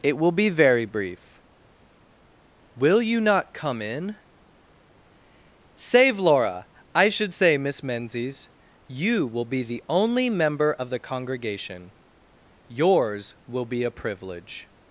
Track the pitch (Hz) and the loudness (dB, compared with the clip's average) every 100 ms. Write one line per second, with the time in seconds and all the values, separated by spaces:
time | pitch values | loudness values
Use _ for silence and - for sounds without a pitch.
0 | 143 147 165 170 214 160 139 120 110 107 | 0 2 0 2 0 4 4 4 0 -4
1 | 95 90 - - _ _ _ _ _ _ | -6 -10 -18 -20 _ _ _ _ _ _
2 | _ _ _ _ _ _ _ 120 143 214 | _ _ _ _ _ _ _ 0 4 4
3 | 226 233 214 196 - - 151 117 107 127 | 2 2 2 2 0 -6 -6 -4 -6 -6
4 | 190 208 _ _ _ _ _ _ _ _ | -8 -10 _ _ _ _ _ _ _ _
5 | _ _ _ _ _ _ _ - - 247 | _ _ _ _ _ _ _ -8 2 6
6 | 262 202 180 139 110 90 - - _ 160 | 6 4 4 4 2 -4 -14 -20 _ 2
7 | 208 208 214 - 180 143 139 143 135 120 | 2 2 -2 2 4 4 0 -4 -6 -6
8 | 117 120 127 139 - _ _ _ - 131 | -6 -6 -6 -8 -14 _ _ _ -16 -4
9 | 196 233 131 113 113 131 117 117 - 165 | 0 0 0 -4 -4 -4 -4 -8 -2 0
10 | 220 240 254 196 156 147 151 143 127 123 | 2 0 0 0 0 2 0 0 -6 -6
11 | - 131 127 127 117 101 - 90 90 _ | -6 -8 -6 -6 -6 -6 -10 -12 -16 _
12 | _ _ _ _ _ _ _ 120 175 180 | _ _ _ _ _ _ _ 0 2 4
13 | 113 104 101 - - 123 120 120 120 - | 2 -4 -10 -14 -8 -8 -4 -4 -4 -4
14 | 117 98 95 87 92 - - _ _ | -8 -8 -10 -12 -12 -16 -18 _ _